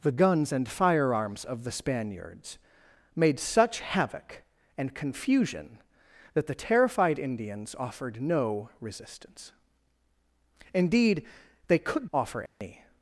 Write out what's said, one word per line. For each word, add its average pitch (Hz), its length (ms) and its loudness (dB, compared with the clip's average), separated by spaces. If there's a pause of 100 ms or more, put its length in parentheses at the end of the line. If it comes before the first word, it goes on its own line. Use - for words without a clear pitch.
The 151 100 2
guns 160 400 4
and 131 160 -2
firearms 131 760 2
of 120 200 -8
the 120 80 -6
Spaniards 101 840 -6 (580)
made 160 240 4
such - 420 2
havoc - 600 -4 (340)
and 135 180 -6
confusion 143 800 -2 (560)
that 151 140 0
the 139 80 -6
terrified 220 640 2
Indians 110 580 -8
offered 120 440 -8
no 117 480 -2 (100)
resistance. - 720 -16 (1200)
Indeed, 190 500 4 (440)
they 165 120 6
could 262 320 -4
offer 120 300 -2
any. - 400 -16 (200)